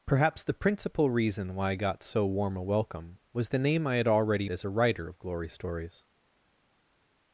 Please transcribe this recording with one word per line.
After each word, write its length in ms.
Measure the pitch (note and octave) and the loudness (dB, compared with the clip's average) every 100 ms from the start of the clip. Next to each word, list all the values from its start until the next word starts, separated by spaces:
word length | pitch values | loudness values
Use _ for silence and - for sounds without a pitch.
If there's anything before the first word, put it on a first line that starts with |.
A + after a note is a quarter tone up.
Perhaps 380 | - C3+ D#3 - | 2 2 2 0
the 100 | - | -6
principal 560 | - G3 G#3 F3+ - C#3+ | 0 0 0 -4 2 2
reason 460 | A#2+ A2+ G2 F#2 | 4 2 0 -6
why 160 | F#2 G2 | -2 -2
I 40 | |
got 280 | F#2+ G2 - | 0 -2 -4
so 220 | - A2+ | -2 0
warm 320 | G2 G2 G2+ F#2+ | 2 2 0 -2
a 60 | |
welcome 560 | F#2 G#2 G#2+ E2+ E2 F2+ _ | 0 0 0 -8 -12 -20 _
was 160 | A#2+ A2+ | -4 -2
the 100 | C3 | 0
name 280 | C#3 D#3+ D3+ | 2 0 0
I 80 | |
had 120 | B2 A#2 | 2 4
already 420 | G#2+ G#2+ G#2 G2 | 4 4 0 0
as 140 | F2+ | -4
a 40 | G2+ | -2
writer 400 | G2+ A#2+ G#2+ E2 | 2 2 0 -8
of 100 | E2+ | -10
glory 300 | F#2 E2+ E2 | -6 -6 -6
stories. 560 | - F2+ E2+ E2+ - _ _ _ _ _ _ _ _ _ _ _ _ _ | -8 -6 -6 -8 -14 _ _ _ _ _ _ _ _ _ _ _ _ _